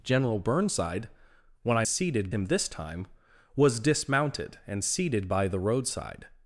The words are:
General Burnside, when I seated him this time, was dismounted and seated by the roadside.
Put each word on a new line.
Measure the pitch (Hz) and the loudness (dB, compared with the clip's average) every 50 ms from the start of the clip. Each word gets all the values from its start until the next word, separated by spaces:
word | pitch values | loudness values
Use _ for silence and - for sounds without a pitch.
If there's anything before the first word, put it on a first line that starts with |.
| - | 2
General | - 127 131 135 120 113 101 | 2 2 4 4 2 0 0
Burnside, | 87 110 127 170 208 - - - 87 82 87 95 117 - - _ - - - - _ - - _ _ | 0 0 2 2 2 0 0 0 -2 -2 -2 -4 -6 -8 -16 _ -20 -20 -20 -20 _ -20 -20 _ _
when | 120 117 | 2 2
I | 113 113 | 2 2
seated | - - - 185 175 139 107 98 92 | 0 0 0 -2 0 0 0 0 0
him | 92 104 95 | -2 -2 0
this | 95 170 190 - - | 0 0 0 0 -4
time, | - - 80 76 82 87 95 - - _ _ _ - - _ _ - | -6 -8 -8 -8 -8 -8 -10 -10 -14 _ _ _ -20 -20 _ _ 2
was | 131 143 143 123 117 | 4 4 4 4 2
dismounted | 110 151 151 - - - 135 139 151 143 - - 76 - - - - | 2 2 2 2 0 0 0 0 0 0 -2 -6 -10 -10 -12 -18 -10
and | - 101 98 - | -6 -6 -4 -2
seated | - - - 180 165 120 104 98 92 | -2 -2 0 0 0 0 0 0 0
by | 95 95 98 95 | 0 2 2 2
the | 95 92 | 0 0
roadside. | 92 104 117 131 123 - - - - - 50 50 - - - - - | 0 0 0 0 -2 -4 -6 -6 -8 -10 -14 -14 -18 -20 -20 -20 -20